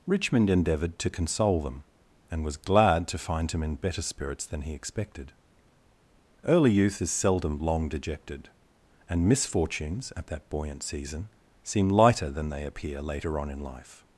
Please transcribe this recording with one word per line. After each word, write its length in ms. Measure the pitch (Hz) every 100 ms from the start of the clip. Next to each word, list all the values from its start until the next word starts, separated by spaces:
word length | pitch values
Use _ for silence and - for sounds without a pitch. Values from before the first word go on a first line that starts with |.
| -
Richmond 420 | 196 - 131 101
endeavoured 480 | 92 82 78 82 -
to 100 | 117
console 520 | - 82 - 107 87
them, 220 | 71 65 - _ _ _ _
and 140 | 82
was 140 | 76 73
glad 500 | - 98 107 85 85
to 80 | 80
find 340 | - 82 82
him 100 | 85
in 140 | 78
better 260 | 76 95 -
spirits 440 | - - 69 69
than 160 | - 78
he 120 | 73
expected. 600 | 73 - - 104 - 67 _ _ _ _ _ _ _ _ _ _ _
Early 260 | - 170 135
youth 320 | 101 101 -
is 80 | 90
seldom 480 | - 101 92 82 73
long 300 | 80 80 78
dejected, 600 | 76 78 76 - 73 - _ _ _ _ _ -
and 200 | 85 87
misfortunes, 840 | 135 - 95 80 - 76 101 -
at 140 | - -
that 200 | 78 _
buoyant 340 | 76 76 69
season, 480 | - 76 71 76 104 _ _ _
seem 260 | - 107 95
lighter 420 | 101 113 117 76
than 180 | 71 76
they 160 | 71
appear 380 | 71 - 78 71
later 360 | 76 73 85 76
on 120 | 73
in 100 | 71
life. 440 | 71 64 - - _